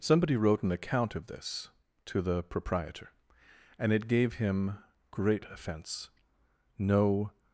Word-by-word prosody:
Somebody 155 -2 +5
wrote 105 -2 +4
an 95 - +2
account 110 +6 -1
of - - -8
this - - -7 0.4
to 100 - -1
the 90 -1 0
proprietor, 85 - -5 0.7
and 110 -1 +1
it 110 +1 +2
gave 120 -1 +3
him 100 -2 0 0.3
great 105 0 +1
offense. 80 -1 -8 0.7
No 100 +1 +3
105 Hz, 125 wpm, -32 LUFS, 95-115 Hz, 0.7 s, Somebody